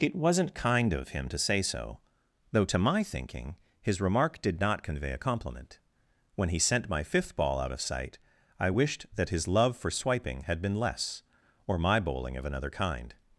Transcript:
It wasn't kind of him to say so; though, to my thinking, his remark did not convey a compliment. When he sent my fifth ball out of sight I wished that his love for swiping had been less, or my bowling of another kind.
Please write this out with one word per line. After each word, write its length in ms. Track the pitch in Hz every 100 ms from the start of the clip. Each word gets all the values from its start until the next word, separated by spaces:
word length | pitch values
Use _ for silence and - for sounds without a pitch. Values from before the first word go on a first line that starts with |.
It 140 | 147
wasn't 400 | 180 160 175 170
kind 380 | - 120 123 120
of 160 | 73 65
him 200 | - 65
to 80 | 80
say 240 | - 101
so; 380 | 92 62 55 55 _ _ _ _ _
though, 140 | 110
to 140 | 95 87
my 240 | 107 202
thinking, 520 | 202 67 64 65 60 - _ _
his 180 | - 98
remark 400 | 98 110 160 -
did 180 | 107 85
not 220 | 101 104
convey 300 | - 73 69
a 60 | 64
compliment. 580 | 135 117 - 60 - - _ _ _ _ _
When 160 | - 90
he 80 | 85
sent 320 | - 123 -
my 140 | 78
fifth 320 | 73 180 -
ball 240 | - 71 67
out 120 | 65
of 80 | 64
sight 380 | - 65 65 - _ _ _ -
I 120 | 92
wished 380 | 95 147 - - -
that 120 | 85
his 180 | 85 82
love 300 | 98 123 120
for 140 | 87
swiping 540 | - 135 123 - 65
had 180 | 65 82
been 140 | 98 104
less, 460 | 113 62 - - _ _ _ _ -
or 100 | 90
my 220 | 85 110
bowling 380 | 82 65 64 65
of 80 | 69
another 240 | 67 69
kind. 440 | - 95 65 58 - _